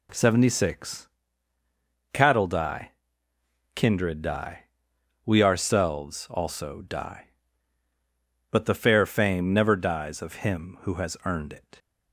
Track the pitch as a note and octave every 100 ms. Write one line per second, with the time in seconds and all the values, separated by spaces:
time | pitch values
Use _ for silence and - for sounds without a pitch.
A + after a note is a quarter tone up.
0 | _ - A#2+ A#2 B2 - F2+ - - -
1 | - _ _ _ _ _ _ _ _ _
2 | _ - C#3+ A#2+ F#2 F2 D#2 D2 - _
3 | _ _ _ _ _ _ _ - A#2+ F#2+
4 | F2+ D#2 D#2+ C#2+ D2 - _ _ _ _
5 | _ _ - G#2+ G2+ F2+ - G#2+ F2 D2
6 | D2 - - A#2 E2 - D2 G#2 F#2+ D2
7 | - - _ _ _ _ _ _ _ _
8 | _ _ _ _ _ A2 - G2 B2 A2
9 | F#2+ - G#2 F2+ F2+ G2+ G#2+ G2+ F2+ D#2+
10 | D2+ - F2 - G#2+ F2 E2+ - - F2
11 | E2+ - F#2+ E2+ D2 - _ - _ _
12 | _